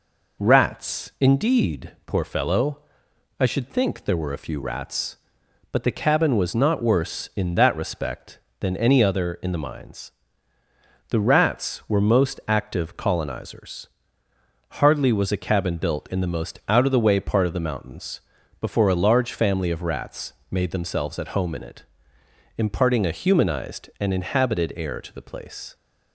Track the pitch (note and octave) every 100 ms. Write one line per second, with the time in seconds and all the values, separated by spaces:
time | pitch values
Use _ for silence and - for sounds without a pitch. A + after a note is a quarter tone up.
0 | _ _ _ _ G#2 C3 F#2 - - -
1 | - _ C3 C#3 A3 B3+ G#2 C#2 D#2+ -
2 | - F#2+ D#2 D2+ C#2+ F#2+ C#3 C#3+ _ _
3 | _ _ _ _ C3 - B2+ - B3+ -
4 | - E2+ D2+ C#2 - D2+ B1 B1 - -
5 | - - _ _ _ _ _ B2+ B2+ -
6 | D3+ D#3 D#3 A2+ F2+ A2+ C#3+ D#3+ A#2 F#2
7 | E2 - - - F2+ F2 B2+ D#2 D#2 -
8 | C2 B1+ - - _ _ F#2+ F2+ A#2 C3+
9 | G2+ F#2+ F2 E2+ F#2 E2+ C2+ - - -
10 | - _ _ _ _ _ _ _ _ _
11 | _ A2+ G#2 D3+ D3+ - - - - G#2
12 | G2+ A#2+ C#3 - - G#2+ - F#2+ E2 -
13 | G#2+ F2 D2 A#1 G1+ - - - - _
14 | _ _ _ _ _ _ _ - C#3+ D3
15 | C3+ G#2 G2 G2+ - G#2 F2+ E2+ F2 D2+
16 | - F#2 F2+ E2+ E2 - - A2 C3 C3
17 | A2 G2+ - G2+ F2 F2 D#2+ C#2+ B1+ C2+
18 | - - _ _ _ _ G#2+ - G2+ F2
19 | G2 A#2+ B2 - G#2 F#2+ F2+ D#2+ E2+ C#2+
20 | A1+ - - _ _ F#2 F2+ F2+ E2+ D#2+
21 | D2 - D#2+ G2+ F2+ C#2 A#1 - - _
22 | _ _ _ _ _ - G#2+ - B2+ B2
23 | F2+ - F#3 F#3+ F#2+ C#2 G#1 - - _
24 | G2+ F#2 F2+ C3+ C3 F#2 E2 - D#2 A#1+
25 | - - - - - - - - _ _
26 | _